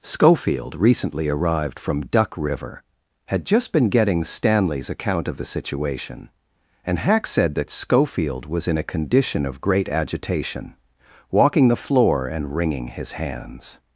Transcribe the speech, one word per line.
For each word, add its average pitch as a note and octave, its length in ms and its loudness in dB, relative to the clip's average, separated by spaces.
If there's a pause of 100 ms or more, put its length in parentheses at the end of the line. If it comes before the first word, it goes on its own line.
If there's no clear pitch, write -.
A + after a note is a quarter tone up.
Schofield, C#2+ 680 2
recently D#2+ 560 2
arrived D2+ 500 0
from D2 280 -4
Duck - 280 0
river, D2 480 -6 (420)
had F2 200 -2
just A#3 260 0
been C3 180 2
getting G2 340 4
Stanley's F#2 640 0
account F2 380 -2
of D2 100 -6
the - 80 -6
situation, C#2 840 -6 (540)
and F2+ 140 -2
Hack F#3+ 300 0
said E2+ 280 2
that D2 140 -2
Schofield D#2 800 0
was E2 200 -2
in D#2+ 120 0
a - 120 -6
condition D#2+ 540 0
of C2 160 -8
great G2 260 0
agitation, D#2 880 -4 (540)
"walking B2+ 380 4
the A#2+ 80 6
floor F#2 520 2
and D2 280 -4
wringing D2+ 320 0
his C2 260 -8
hands." B1 640 -8 (180)